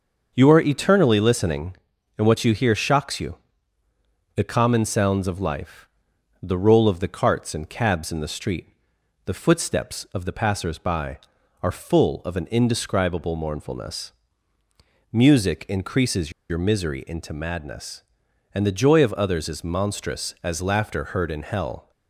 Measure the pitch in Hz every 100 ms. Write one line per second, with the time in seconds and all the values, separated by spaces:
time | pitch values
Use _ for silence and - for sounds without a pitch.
0 | _ _ _ - 139 160 143 135 - 196
1 | 139 107 110 120 90 71 87 - _ _
2 | _ - 110 113 120 104 127 107 - 143
3 | - - 73 - _ _ _ _ _ _
4 | _ _ _ - 101 120 120 117 107 113
5 | 101 98 95 90 87 73 - - _ _
6 | _ _ _ _ 90 92 104 113 110 90
7 | 92 - 120 90 - 82 - - 113 87
8 | 76 82 76 - - 87 - _ _ _
9 | _ _ - 95 - 165 - 71 - -
10 | - 98 90 - 110 101 85 80 92 85
11 | 69 78 _ _ _ _ 90 - - 170
12 | 98 69 - 90 - 117 120 117 - 101
13 | 90 85 85 82 78 76 - 62 52 -
14 | - _ _ _ _ _ _ _ _ _
15 | _ 110 131 139 92 76 - 95 90 135
16 | 123 98 78 - _ 82 92 107 85 67
17 | - 82 - 76 80 85 71 55 - -
18 | _ _ _ _ _ 98 104 92 131 160
19 | 123 101 101 85 76 76 85 90 104 -
20 | - 62 - - 87 82 92 104 104 80
21 | 73 95 82 76 - 104 73 - _ _